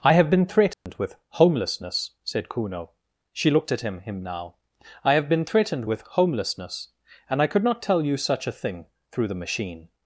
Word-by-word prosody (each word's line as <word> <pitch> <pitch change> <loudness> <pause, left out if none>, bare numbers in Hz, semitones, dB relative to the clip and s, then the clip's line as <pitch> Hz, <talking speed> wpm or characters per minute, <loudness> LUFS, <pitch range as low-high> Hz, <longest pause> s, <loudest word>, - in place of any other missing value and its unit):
'I - - +8
have 170 -2 +7
been 185 -1 +5
threatened 205 -1 +2
with - - -5
Homelessness,' 155 - +2
said - - -4
Kuno. 95 -8 -6 0.4
She 155 - +3
looked 155 +1 +2
at - - -1
him 100 -6 -5
him 95 0 -9
now. 85 -1 -8 0.5
'I 140 +1 +6
have 150 -1 +2
been 165 0 +3
threatened 210 - +1
with 110 0 -3
Homelessness, 175 - -1 0.4
and 130 +2 +2
I 150 - +6
could 205 +3 +1
not 235 -1 +1
tell 185 -6 +2
you 140 -2 0
such - - -1
a - - -2
thing 85 -2 -7 0.3
through 115 -4 -1
the 100 - -5
Machine.' 85 -2 -5
140 Hz, 190 wpm, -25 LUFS, -, 0.5 s, I